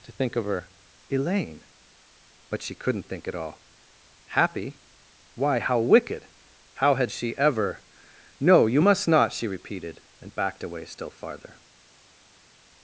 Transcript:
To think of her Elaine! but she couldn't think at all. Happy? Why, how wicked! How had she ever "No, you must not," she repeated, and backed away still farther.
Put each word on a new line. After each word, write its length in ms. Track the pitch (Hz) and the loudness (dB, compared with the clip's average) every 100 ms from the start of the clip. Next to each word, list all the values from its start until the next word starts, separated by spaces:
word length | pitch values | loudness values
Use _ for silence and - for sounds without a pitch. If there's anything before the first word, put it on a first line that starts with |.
To 80 | - | -20
think 240 | - 127 | -4 -2
of 100 | 123 | 0
her 240 | 104 92 - _ _ _ _ | -2 -4 -4 _ _ _ _
Elaine! 520 | 135 147 196 92 78 - _ _ _ _ _ _ _ _ | -2 0 -2 -4 -12 -20 _ _ _ _ _ _ _ _
but 120 | 107 | -8
she 140 | - | -8
couldn't 320 | - - 110 - | -6 -4 -4 -6
think 220 | 90 92 | -10 -8
at 60 | |
all. 240 | 87 80 - _ _ _ _ _ _ | -8 -8 -12 _ _ _ _ _ _
Happy? 560 | - - 170 - 113 - _ _ _ _ _ | -4 0 0 -2 -10 -12 _ _ _ _ _
Why, 240 | - 143 127 | -2 0 0
how 200 | - 123 | 0 0
wicked! 460 | 117 226 233 82 - _ _ _ _ | 6 4 4 -10 -10 _ _ _ _
How 200 | - 143 | 0 2
had 160 | 131 120 | 2 0
she 260 | - 120 - | -2 -6 0
ever 440 | 147 113 98 85 _ - - - - _ | 0 2 -2 -4 _ -20 -20 -20 -20 _
"No, 260 | 147 175 | 6 6
you 160 | 110 131 | 6 4
must 300 | 196 196 - | 4 2 4
not," 240 | 156 113 | 4 2
she 160 | - 110 | 0 -6
repeated, 500 | 95 - 95 82 80 _ _ | -6 -8 -8 -8 -12 _ _
and 120 | 98 | -12
backed 300 | - 98 - | -6 -6 -6
away 220 | 90 85 | -10 -10
still 260 | 80 - 80 | -12 -12 -12
farther. 480 | - 82 76 - - _ _ _ _ _ _ _ _ _ _ _ _ | -10 -12 -12 -16 -20 _ _ _ _ _ _ _ _ _ _ _ _